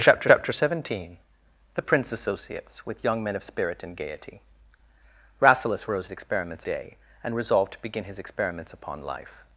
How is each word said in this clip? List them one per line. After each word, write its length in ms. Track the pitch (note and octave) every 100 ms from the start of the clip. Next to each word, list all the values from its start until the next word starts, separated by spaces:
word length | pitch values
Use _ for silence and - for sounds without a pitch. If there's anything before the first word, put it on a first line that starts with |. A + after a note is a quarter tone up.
CHAPTER 300 | - A#2
chapter 320 | C#3 C3 -
seventeen 640 | - D3 E3 - G#2 E2+ F2 _ _ _ _ _
THE 80 | -
PRINCE 320 | - D3 B2+
ASSOCIATES 720 | A2+ - G2 - F2 - - -
WITH 180 | G#2+
YOUNG 200 | B2 A2+
MEN 120 | G#2 G2
OF 80 |
SPIRIT 400 | - - F2+ F2+
AND 140 | F2 F2
GAIETY. 440 | D2+ D2+ - G#2 _ - - _ _ _ - - - _
RASSELAS 440 | C3+ B2+ A#2+ G2 -
rose 240 | G2 F2+
experiments 540 | F#2+ - G#2 E2+ E2
day, 320 | - D2+ B1 - _ -
and 140 | - A#2
resolved 380 | A2+ G#2 G2
to 80 | -
begin 240 | A2 G#2+ G2+
his 120 | G2
experiments 540 | - - G2 E2+ E2
upon 300 | - - D2
life. 420 | C#2 C2+ - - -